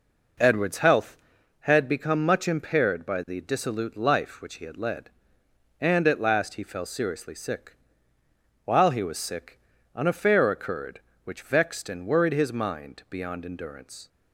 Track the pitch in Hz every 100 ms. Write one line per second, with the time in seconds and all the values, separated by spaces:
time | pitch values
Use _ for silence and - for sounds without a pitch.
0 | _ _ _ _ 123 107 101 - 160 127
1 | - - _ _ _ _ - 151 131 139
2 | 151 156 156 185 - 160 - 160 113 85
3 | - 95 87 92 85 135 135 110 113 104
4 | 123 131 113 - 85 - 82 - 113 80
5 | - _ _ _ _ _ _ _ 156 175
6 | 156 143 110 107 - - 101 95 90 -
7 | 107 80 - - - 117 - _ _ _
8 | _ _ _ _ _ _ - 127 185 123
9 | 90 - - 87 - _ _ _ _ -
10 | 156 - 208 208 117 95 - 82 69 -
11 | _ _ - - - 139 165 - - 90
12 | 90 160 170 143 139 117 107 78 71 -
13 | _ 92 90 87 87 87 82 71 64 -
14 | - _ _